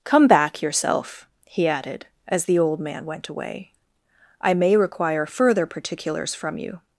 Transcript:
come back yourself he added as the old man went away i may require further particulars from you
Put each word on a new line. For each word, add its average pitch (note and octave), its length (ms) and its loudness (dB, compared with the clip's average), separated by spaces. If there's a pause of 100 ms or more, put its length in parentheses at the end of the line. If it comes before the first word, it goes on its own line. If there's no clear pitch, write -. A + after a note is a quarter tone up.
come D4 240 6
back D3+ 340 4
yourself - 640 -2 (180)
he E3+ 220 -2
added C#3 400 -6 (200)
as F3+ 180 -2
the F3 140 4
old D#3 200 2
man D3 260 -10
went D#3 240 -12
away - 440 -12 (680)
i F#3 140 2
may F3+ 220 4
require E3 500 0
further A3 400 2
particulars D#3 680 -8
from D#3+ 240 -8
you E3+ 220 -10 (180)